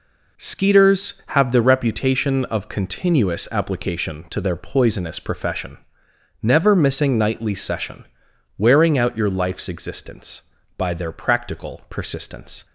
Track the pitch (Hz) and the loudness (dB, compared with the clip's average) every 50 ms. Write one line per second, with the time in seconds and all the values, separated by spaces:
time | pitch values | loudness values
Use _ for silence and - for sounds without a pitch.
0 | _ _ _ _ _ _ _ _ - - - - 190 196 196 196 196 196 196 190 | _ _ _ _ _ _ _ _ -4 -4 -2 0 2 4 6 6 6 6 4 4
1 | - - - - _ - - 139 135 127 120 123 113 127 131 127 - 117 - - | 2 0 -2 -6 _ -2 2 2 2 4 2 4 4 4 2 4 2 -2 -2 0
2 | - 135 131 - - 143 135 135 131 - - 113 - - - - 95 - - - | -2 0 0 0 -2 -2 -2 -2 -2 -2 -4 -4 -4 -4 -4 -4 -2 -2 -4 -2
3 | - 180 170 147 104 92 85 - - - 117 107 95 - 95 - - 104 87 80 | 0 2 4 4 2 2 2 0 -2 0 0 -4 -2 -2 -4 -4 -4 -4 -4 -4
4 | - - 78 78 85 - - 104 87 95 87 - - - - 135 127 117 107 98 | -4 -6 -8 -10 -10 -6 -6 -2 0 0 -2 -2 -6 -2 0 2 4 4 2 0
5 | 87 80 - - - - 90 - - 87 82 - - 69 69 - _ _ _ _ | -4 -4 -6 -6 -4 -6 -6 -4 -4 -4 -4 -4 -10 -10 -16 -18 _ _ _ _
6 | _ _ _ _ _ _ _ _ - 110 131 160 170 214 202 185 147 139 - - | _ _ _ _ _ _ _ _ 0 2 2 4 4 4 4 4 4 4 4 2
7 | 147 139 127 110 107 107 113 - 113 107 98 92 - - 87 - - - - - | 2 2 2 2 2 0 0 -2 -4 -4 -2 -2 -2 -2 -4 -6 -6 -10 -12 -16
8 | - _ _ _ _ _ _ _ _ _ _ - 101 117 135 151 165 165 151 131 | -18 _ _ _ _ _ _ _ _ _ _ 2 4 4 6 6 4 4 2 2
9 | 120 120 - 110 107 101 95 92 90 92 90 - - - 87 - - 87 - - | 0 0 0 0 -2 0 0 0 -2 -2 -2 -4 -4 -6 -4 -6 -8 -6 -8 -8
10 | - - - - - - - - _ _ _ _ _ _ _ - 95 90 87 82 | -10 -10 -16 -12 -10 -10 -10 -10 _ _ _ _ _ _ _ -4 -2 -2 -2 -4
11 | 87 82 78 - - - 120 120 - - 85 - - 73 69 - - _ - - | -6 -8 -8 -6 -2 0 0 0 -2 -8 -10 -8 -8 -12 -12 -12 -16 _ -8 -6
12 | 95 - - - - - - 58 - - - - - _ | -4 -4 -4 -4 -6 -8 -10 -14 -12 -10 -10 -12 -10 _